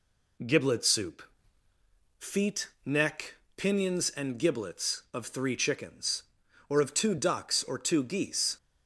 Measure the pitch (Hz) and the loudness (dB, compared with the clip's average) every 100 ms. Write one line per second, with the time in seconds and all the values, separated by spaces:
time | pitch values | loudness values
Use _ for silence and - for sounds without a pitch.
0 | _ _ _ _ 120 151 135 117 - - | _ _ _ _ 2 2 4 2 2 2
1 | 90 - - _ _ _ _ _ _ _ | -2 -10 -20 _ _ _ _ _ _ _
2 | _ _ - 202 202 - - _ - 147 | _ _ -4 0 0 -2 -10 _ 0 2
3 | 151 - - - _ - 196 202 190 180 | 2 0 -14 -18 _ -2 0 2 0 0
4 | 147 - 139 117 160 120 95 - - - | -2 -2 -4 0 0 0 -6 -4 -4 -4
5 | _ 131 110 135 131 117 - 135 90 - | _ -10 -8 -2 -2 0 0 -2 -6 -6
6 | - - _ _ _ _ _ 143 143 - | -4 -4 _ _ _ _ _ 2 2 2
7 | 220 160 175 120 - - - 131 - 160 | 2 2 0 0 0 -2 -2 -4 2 0
8 | 120 190 127 - - - _ _ | 2 -4 -2 -2 -2 -4 _ _